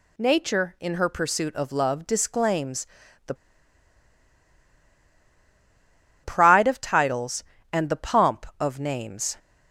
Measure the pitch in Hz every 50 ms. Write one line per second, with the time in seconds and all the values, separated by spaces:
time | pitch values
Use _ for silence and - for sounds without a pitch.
0 | _ _ _ - 220 247 294 330 320 - - 190 185 180 - _ - 175 170 175
1 | 180 175 - - 165 151 - - 160 151 - - 143 131 139 139 139 131 139 151
2 | 170 - 220 214 - - - 233 233 220 196 165 139 135 131 - - _ - -
3 | - - - _ _ - 139 _ _ _ _ _ _ _ _ _ _ _ _ _
4 | _ _ _ _ _ _ _ _ _ _ _ _ _ _ _ _ _ _ _ _
5 | _ _ _ _ _ _ _ _ _ _ _ _ _ _ _ _ _ _ _ _
6 | _ _ _ _ _ - - - 170 170 180 196 220 254 254 - - - - 165
7 | 147 135 127 120 120 123 - - - - _ _ _ _ - 165 160 147 151 -
8 | - - - 233 190 143 117 - - - _ _ 151 143 127 135 143 147 139 123
9 | 113 110 98 101 - - - - _ _ _ _ _ _